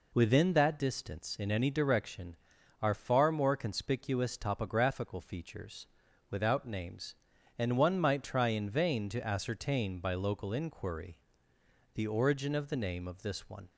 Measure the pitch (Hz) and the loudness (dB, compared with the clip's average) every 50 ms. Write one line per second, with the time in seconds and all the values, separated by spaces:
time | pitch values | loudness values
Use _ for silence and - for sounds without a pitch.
0 | _ _ - 123 120 107 120 139 170 185 175 156 143 151 156 147 139 131 - - | _ _ 4 4 4 6 6 4 4 6 4 4 4 4 2 0 -4 -4 -4 -4
1 | - - 78 80 - - - - 104 101 107 110 127 143 139 151 147 139 127 107 | -8 -10 -10 -10 -10 -10 -6 -4 -2 0 2 2 2 2 2 2 2 4 2 2
2 | - - - - 90 87 82 _ _ _ _ _ _ _ _ _ - 107 101 - | 0 -4 -12 -10 -12 -12 -12 _ _ _ _ _ _ _ _ _ 0 0 0 0
3 | - - 123 131 147 160 160 151 139 135 139 - - 107 95 - - - 139 123 | 0 4 4 6 6 4 4 2 2 2 0 0 -4 -6 -6 -6 -2 -2 -4 -2
4 | - - 131 123 123 117 - - - 107 101 - 113 92 - 113 123 135 - - | 0 -2 0 0 0 -2 -4 -4 -2 -2 -2 -2 -4 0 2 2 2 2 2 -2
5 | 120 - - 92 - - - 87 85 - - 90 92 104 - - - _ _ _ | -8 -6 -6 -10 -8 -8 -10 -10 -10 -10 -12 -14 -14 -12 -16 -18 -18 _ _ _
6 | _ _ _ _ _ _ - 98 104 110 127 139 - 123 104 95 87 87 98 98 | _ _ _ _ _ _ -4 -2 0 2 0 0 -2 -4 -6 -6 -6 -8 -10 -12
7 | - - - _ _ _ _ _ _ _ _ - 120 120 123 123 143 170 190 185 | -14 -16 -16 _ _ _ _ _ _ _ _ -2 0 2 4 4 4 4 4 2
8 | 165 147 139 143 - - - 131 123 117 110 107 104 101 101 143 175 175 139 113 | 2 2 2 0 -2 -2 0 2 2 2 2 0 -2 0 0 2 2 2 2 0
9 | 104 101 107 120 95 110 101 98 - - 113 - - 143 143 131 110 95 92 90 | -2 -2 -4 -4 -2 -2 -2 -2 -2 -4 -6 -4 -2 -2 0 0 0 -2 -4 -4
10 | 87 92 90 92 98 101 104 - - 98 104 135 165 160 - - - 92 82 78 | -2 -2 -2 0 0 0 -2 -2 -2 -4 -2 -2 -4 -6 -8 -6 -4 -4 -4 -4
11 | 85 90 82 _ _ _ _ _ _ _ _ _ _ _ _ _ _ _ _ - | -8 -12 -14 _ _ _ _ _ _ _ _ _ _ _ _ _ _ _ _ -4
12 | 110 107 107 110 127 139 147 135 139 143 147 147 143 143 151 131 107 92 87 90 | -4 -2 0 2 2 2 2 0 -2 -2 -2 -2 -2 -2 -4 -2 -2 -2 -2 -4
13 | 87 90 87 92 - 104 95 - - - 101 98 95 - _ | -6 -8 -10 -6 -6 -6 -6 -6 -10 -12 -14 -14 -14 -16 _